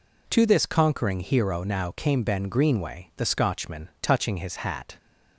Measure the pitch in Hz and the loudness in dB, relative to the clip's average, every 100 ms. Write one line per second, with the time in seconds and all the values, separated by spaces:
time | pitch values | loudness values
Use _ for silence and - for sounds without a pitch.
0 | _ _ _ - 220 190 - - 156 147 | _ _ _ 2 6 4 4 2 2 2
1 | 107 92 92 131 98 87 95 98 90 - | -2 -2 0 2 2 -2 -2 -2 -4 -2
2 | 151 135 110 98 98 110 151 117 82 62 | 0 0 0 -2 0 2 2 2 -2 -10
3 | - - 117 - 110 85 - 78 78 _ | -16 -6 -4 0 0 0 -8 -10 -12 _
4 | - 135 - 95 92 - - 76 - - | 0 0 0 -4 -6 -6 -6 -6 -10 -20
5 | _ _ _ | _ _ _